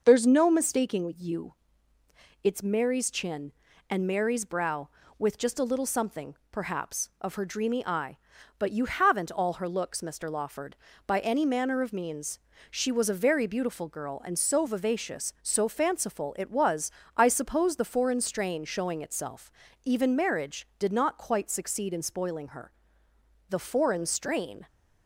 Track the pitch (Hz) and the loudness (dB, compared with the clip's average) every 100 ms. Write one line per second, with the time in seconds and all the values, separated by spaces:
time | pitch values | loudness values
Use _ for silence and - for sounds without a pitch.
0 | - 247 240 277 339 330 302 262 254 196 | 10 8 8 8 8 4 2 0 0 -2
1 | 170 170 175 165 - _ _ _ _ _ | -4 -6 -6 -6 -8 _ _ _ _ _
2 | _ _ - _ 202 190 196 214 247 254 | _ _ -20 _ -2 0 -2 2 2 2
3 | - - 180 151 147 _ _ - _ 196 | -2 -4 -4 -6 -8 _ _ -20 _ 0
4 | 185 196 220 240 208 175 170 151 143 _ | 0 2 0 0 -2 -2 -2 -2 -8 _
5 | - _ 214 - 240 - 247 254 262 254 | -20 _ 0 2 -2 0 0 2 0 0
6 | 220 - 139 - _ - 180 156 - - | -2 -6 -10 -14 _ -8 -4 -4 -4 -8
7 | - _ 190 208 190 208 220 247 - 165 | -8 _ -8 -6 -6 -2 -2 0 -2 -4
8 | 135 143 _ - - _ 196 214 254 - | -4 -12 _ -20 -20 _ -2 0 -2 4
9 | 381 233 165 - 180 165 180 180 175 - | 4 4 -2 -2 -2 -2 -4 -2 -4 -6
10 | 170 151 165 151 143 - 139 - - - | -8 -8 -6 -4 -6 -8 -12 -16 -20 -14
11 | - 196 226 262 302 247 262 262 254 196 | -2 0 2 2 2 2 0 -2 -2 -4
12 | 170 151 147 - _ - - - 254 233 | -6 -6 -8 -10 _ -20 -12 -4 0 2
13 | 214 190 240 311 214 220 240 - 165 156 | 2 2 4 4 0 0 -2 -4 -10 -6
14 | 143 139 - 175 - 285 302 208 220 226 | -8 -8 -6 -2 2 2 2 0 0 -2
15 | - 160 - _ - - 220 - 330 370 | -4 -8 -10 _ -2 0 0 2 0 0
16 | 196 - 143 - 190 240 269 156 - - | -4 -4 -6 -6 -4 2 2 2 -4 -10
17 | - - 247 - 240 302 349 311 220 247 | -6 4 4 4 0 2 2 0 -2 0
18 | 254 247 240 - 190 165 151 - 180 160 | 2 0 -2 -2 -2 -4 -4 -4 -2 -4
19 | - - 139 117 - _ - _ 262 240 | -6 -8 -8 -10 -20 _ -20 _ -2 2
20 | 262 254 370 190 143 - - _ 196 214 | 4 4 2 0 -4 -10 -14 _ 0 2
21 | 285 - - 220 - - - - 196 175 | 0 -2 -2 -2 -2 -8 -4 -4 -4 -4
22 | - 180 180 160 143 139 - _ _ _ | -6 -4 -4 -4 -10 -14 -16 _ _ _
23 | _ _ _ _ _ 180 - 254 302 180 | _ _ _ _ _ -6 -2 0 2 2
24 | 170 - 285 320 160 101 - _ _ _ | -2 -4 -2 -4 -4 -12 -20 _ _ _